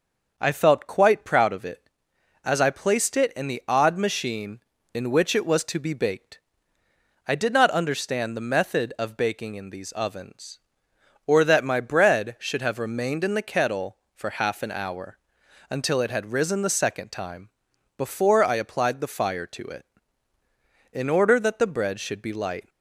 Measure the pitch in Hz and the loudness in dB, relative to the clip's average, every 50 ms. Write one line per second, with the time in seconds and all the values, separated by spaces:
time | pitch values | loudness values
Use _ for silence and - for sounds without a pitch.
0 | _ _ _ _ _ _ _ _ - 143 147 - - 160 147 - - - - - | _ _ _ _ _ _ _ _ -2 -2 0 4 4 4 4 4 0 -6 2 4
1 | 196 214 220 - _ - 156 131 117 107 98 95 - 90 87 _ _ _ _ _ | 6 6 6 2 _ 0 4 4 4 4 0 -4 -10 -12 -12 _ _ _ _ _
2 | _ _ _ _ _ _ _ _ _ 127 143 135 139 139 139 - - 196 202 233 | _ _ _ _ _ _ _ _ _ -2 0 2 2 0 0 -2 0 0 0 0
3 | - - - 269 269 - - - 139 139 123 123 _ - 123 135 147 165 170 185 | 0 -2 0 0 0 0 -2 -8 -6 -6 -8 -8 _ 0 2 4 4 4 2 0
4 | 202 202 - - - 123 113 107 104 101 104 117 _ _ _ _ _ _ _ 117 | -2 -2 -2 -4 -4 -4 -4 -6 -8 -10 -12 -16 _ _ _ _ _ _ _ -6
5 | 123 123 123 156 180 - - 220 - 165 156 - - - - 160 135 160 151 123 | -4 2 2 2 2 4 0 0 2 2 0 0 0 -2 -8 -6 -6 -6 -4 -2
6 | 127 107 95 - _ _ - _ _ _ _ _ _ _ _ _ _ _ _ _ | -2 -2 -2 -6 _ _ -20 _ _ _ _ _ _ _ _ _ _ _ _ _
7 | _ _ _ _ _ - 156 147 208 233 226 269 269 - - 170 170 151 139 - | _ _ _ _ _ -6 -4 -2 -2 0 4 4 4 4 4 0 0 0 -4 -4
8 | - - 135 123 117 113 113 113 113 120 131 151 185 - - 156 120 117 - - | -4 -4 -4 -4 -4 -4 -6 -8 -4 0 0 0 0 0 -2 -2 -2 -4 -4 -6
9 | 113 110 110 - 123 113 110 - 113 110 104 101 98 98 95 95 95 - - 110 | -6 -6 -2 -2 -2 -2 -2 -4 -10 -12 -10 -12 -12 -12 -14 -14 -14 -10 -6 -6
10 | 113 104 107 95 90 - - _ - - - _ _ _ _ _ _ _ _ _ | -6 -6 -6 -10 -16 -16 -18 _ -20 -20 -20 _ _ _ _ _ _ _ _ _
11 | _ _ _ _ _ - 151 156 160 151 160 147 127 135 127 127 120 117 147 160 | _ _ _ _ _ 4 6 6 6 6 4 4 4 2 -2 -2 -2 0 2 4
12 | 190 208 147 110 104 113 113 _ - - - 131 127 120 110 120 117 113 117 120 | 6 6 4 2 0 -6 -12 _ -8 -6 -6 -2 -2 -4 -4 -2 -6 -6 -4 -4
13 | 120 127 143 160 175 196 202 214 208 - - 185 143 117 107 95 92 95 _ _ | -4 -4 -2 -2 -2 -2 -2 -4 -6 -2 0 0 0 0 0 -4 -6 -8 _ _
14 | _ _ _ _ - 107 - - 110 104 104 - - 110 95 95 98 95 90 90 | _ _ _ _ -8 -8 -4 -2 -2 -2 -2 -4 -8 -8 -6 -6 -6 -6 -8 -8
15 | 95 98 - _ _ _ _ _ _ _ _ - - _ - 139 131 - 147 127 | -12 -14 -16 _ _ _ _ _ _ _ _ -20 -12 _ -8 -6 -2 0 0 0
16 | 120 113 120 110 98 107 117 131 156 165 196 196 196 196 - - - 117 - - | 0 0 -2 -6 -6 -2 -2 -2 0 0 -2 -2 -2 -2 0 0 0 0 -2 -4
17 | 110 110 - - 98 87 87 87 98 107 _ _ _ _ _ _ _ _ _ - | -14 -12 -10 -10 -10 -10 -10 -14 -16 _ _ _ _ _ _ _ _ _ _ -8
18 | 135 - - - 190 196 214 220 202 - 120 113 107 - - 135 123 123 127 135 | -8 -8 -4 0 4 4 6 6 4 2 0 -2 -2 -4 -2 0 0 0 0 -2
19 | 147 - - - 117 98 95 90 87 - - - - - 82 62 _ _ _ _ | -8 -8 -2 -2 -2 -2 -2 -4 -8 -10 -12 -14 -12 -12 -12 -14 _ _ _ _
20 | _ _ _ _ _ _ _ _ _ _ _ _ _ _ _ _ _ _ _ 135 | _ _ _ _ _ _ _ _ _ _ _ _ _ _ _ _ _ _ _ -4
21 | 127 139 156 180 202 196 240 247 214 220 214 - 240 202 147 123 104 98 98 104 | -2 2 4 4 6 6 4 4 4 -2 2 2 -2 0 0 -2 -2 -2 -2 -6
22 | - - 104 101 110 110 104 107 104 92 90 90 - _ _ _ | -6 -8 -8 -6 -6 -8 -6 -4 -4 -4 -4 -6 -10 _ _ _